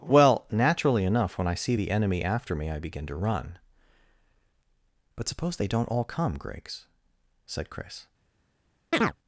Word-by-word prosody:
"Well, 140 0 +7
naturally 120 - +3
enough 105 0 +1
when 90 - -1
I 85 - 0
see 120 +7 0
the 100 -4 -1
enemy 100 -5 +1
after 110 +2 -2
me 75 +1 -5
I 75 -1 -5
begin 75 -2 -8
to 70 - -7
run." 95 -1 -3 1.6
"But - - -8
suppose 175 +1 -3
they 100 - -1
don't 115 +3 0
all 120 +1 0
come, 160 - -2
Griggs?" - - -11 0.6
said - - -7
Chris. - - -12
105 Hz, 150 wpm, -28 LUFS, 85-120 Hz, 1.6 s, Well